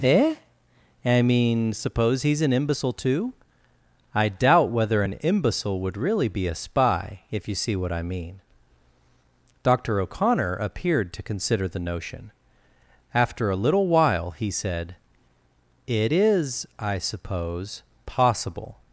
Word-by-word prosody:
"Eh?" 290 - +5 0.7
"I 120 0 +5
mean, 120 -2 +3
suppose 115 +3 0
he's 150 +1 +2
an 150 -4 +3
imbecile, 135 0 0
too? 170 - -2 0.8
I 105 0 +3
doubt 135 - +5
whether 110 -2 +2
an 100 0 -2
imbecile 155 - 0
would 95 0 -4
really 140 - +1
be 95 -3 -3
a 85 - -3
spy, 95 +3 0
if 105 0 -6
you 105 - -3
see 105 +3 -1
what 90 -1 -3
I 85 0 -3
mean." 90 +1 -8 1.3
Doctor 125 -4 +2
O'Connor 210 - 0
appeared 145 - -2
to 105 +2 -10
consider 100 -1 -1
the 90 +1 -7
notion. 85 +8 -7 0.8
After 120 -3 +1
a 95 - -1
little 190 - +2
while 135 - +3
he 100 +5 -5
said: 90 -2 -4 0.9
"It 110 +2 0
is, 180 - +2
I 100 -3 -3
suppose, 90 -1 -6 0.2
possible. 125 -4 0
110 Hz, 135 wpm, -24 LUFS, 95-130 Hz, 1.3 s, Eh